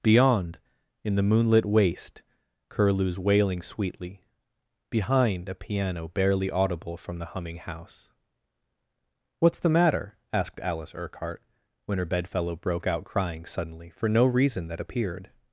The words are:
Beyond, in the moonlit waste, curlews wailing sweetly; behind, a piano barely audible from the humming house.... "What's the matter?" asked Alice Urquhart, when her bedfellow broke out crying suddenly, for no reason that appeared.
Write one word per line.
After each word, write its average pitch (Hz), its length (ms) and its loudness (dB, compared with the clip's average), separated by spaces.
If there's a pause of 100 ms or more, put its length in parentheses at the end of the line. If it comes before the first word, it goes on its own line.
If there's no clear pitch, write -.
Beyond, 110 560 4 (440)
in 104 120 0
the 98 80 2
moonlit 113 420 4
waste, 104 580 0 (460)
curlews 95 500 2
wailing 98 420 2
sweetly; 95 640 -6 (640)
behind, 107 580 0
a 95 80 -8
piano 92 520 -4
barely 95 420 2
audible 87 480 -2
from 87 220 -10
the 85 80 -6
humming 82 300 -8
house.... - 540 -14 (1300)
"What's 170 200 4
the 170 100 2
matter?" 156 480 2 (160)
asked - 260 -2
Alice 82 360 -6
Urquhart, 85 480 -8 (420)
when 98 140 -2
her 90 60 0
bedfellow 87 500 -2
broke 85 320 -4
out 87 180 -2
crying 87 400 -4
suddenly, 82 440 -8
for - 200 -4
no 113 160 4
reason 123 420 2
that 82 120 -6
appeared. 95 520 -6 (220)